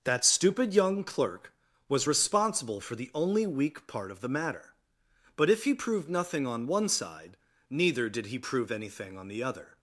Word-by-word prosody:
That 125 -1 +2
stupid 200 +5 +6
young 195 -1 +4
clerk - - -4 0.3
was 140 +1 +1
responsible 150 - +2
for 120 +5 -8
the 125 +2 -9
only 195 +8 +1
weak 145 -3 -3
part 100 -1 -8
of 95 -1 -15
the 125 - -6
matter; 155 +4 -4 0.6
but 155 - +4
if 220 +1 +4
he 285 0 +3
proved 220 -8 -3
nothing 175 -5 -2
on 120 0 -4
one 205 +4 +1
side, 85 - -2 0.3
neither 145 -6 +2
did 110 -1 -6
he 130 +4 -6
prove 125 -4 -3
anything 100 -3 -8
on 95 +1 -14
the 110 +4 -6
other. 130 0 -7
145 Hz, 185 wpm, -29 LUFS, 120-190 Hz, 0.6 s, stupid